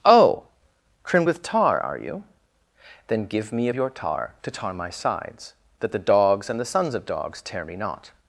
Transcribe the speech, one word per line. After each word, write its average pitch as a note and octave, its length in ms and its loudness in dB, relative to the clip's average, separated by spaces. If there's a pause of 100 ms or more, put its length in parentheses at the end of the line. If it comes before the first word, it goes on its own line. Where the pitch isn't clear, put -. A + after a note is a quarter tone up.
"Oh! G#3+ 400 8 (600)
trimmed E3+ 240 2
with E3+ 180 0
tar, E3+ 380 2
are C2+ 160 -6
you? C2 260 -10 (840)
Then A2 180 -2
give G#2+ 260 -4
me A#2+ 180 0
of A#2+ 80 0
your C3 160 -2
tar C#2+ 520 -6
to - 80 -6
tar F#2+ 240 -8
my F2 160 -8
sides, - 640 -6 (260)
that A2+ 120 -4
the A2 80 -4
dogs G2+ 500 4
and A2+ 100 -4
the B2 60 -4
sons E3 300 -2
of F2+ 100 -6
dogs D#2+ 360 -6
tear F2 240 -10
me E2 100 -12
not!" F#2+ 360 -10 (180)